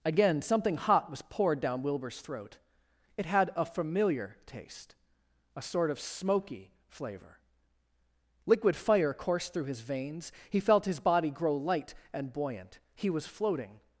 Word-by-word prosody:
Again 160 Hz, -1 st, +4 dB
something 215 Hz, -2 st, +1 dB
hot -, -, +4 dB
was 135 Hz, -3 st, -10 dB
poured 175 Hz, -9 st, 0 dB
down 125 Hz, 0 st, -2 dB
Wilbur's 140 Hz, -4 st, -4 dB
throat. -, -, -11 dB, 0.6 s
It 205 Hz, -, -3 dB
had 195 Hz, +1 st, +3 dB
a 165 Hz, -1 st, +1 dB
familiar 165 Hz, -, -1 dB
taste, -, -, -15 dB, 0.6 s
a -, -, -9 dB
sort 170 Hz, -3 st, 0 dB
of 145 Hz, -, -6 dB
smoky 190 Hz, -, -2 dB, 0.2 s
flavor. -, -, -12 dB, 1.1 s
Liquid 215 Hz, -5 st, +5 dB
fire 170 Hz, -5 st, +3 dB
coursed 175 Hz, +4 st, -2 dB
through 170 Hz, -5 st, -3 dB
his 135 Hz, -4 st, -6 dB
veins, 140 Hz, +6 st, -7 dB, 0.2 s
he 200 Hz, -, +2 dB
felt 210 Hz, 0 st, +5 dB
his 185 Hz, -6 st, -2 dB
body 170 Hz, 0 st, +3 dB
grow 150 Hz, +1 st, 0 dB
light 155 Hz, +2 st, -2 dB, 0.2 s
and 135 Hz, -2 st, -6 dB
buoyant, 120 Hz, -11 st, -6 dB, 0.2 s
he 205 Hz, -, -2 dB
was 160 Hz, -2 st, -3 dB
floating. 130 Hz, -, -3 dB
160 Hz, 150 wpm, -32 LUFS, 140-190 Hz, 1.1 s, Liquid